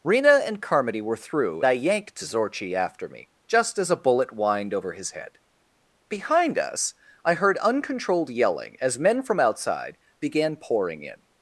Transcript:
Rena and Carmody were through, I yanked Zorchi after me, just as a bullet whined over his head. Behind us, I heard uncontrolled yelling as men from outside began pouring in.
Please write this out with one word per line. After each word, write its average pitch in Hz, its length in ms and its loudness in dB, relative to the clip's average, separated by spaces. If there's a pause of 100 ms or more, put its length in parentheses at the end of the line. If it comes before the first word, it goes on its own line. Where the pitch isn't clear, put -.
Rena 277 400 4
and 208 180 -6
Carmody 120 400 0
were 110 160 -2
through, 104 460 -2
I 131 80 6
yanked 175 480 -2
Zorchi 98 540 -4
after 90 340 -4
me, 62 220 -18 (180)
just 226 300 0
as 180 120 -2
a 180 60 4
bullet 123 360 2
whined 104 420 0
over 92 180 -2
his 90 200 -10
head. - 260 -14 (720)
Behind 302 480 0
us, - 360 -4 (300)
I 170 100 2
heard 190 260 2
uncontrolled 226 720 -2
yelling 92 520 0
as 127 180 -2
men 226 220 2
from 214 180 -2
outside 101 580 0 (220)
began 151 380 0
pouring 87 460 -2
in. - 180 -16 (200)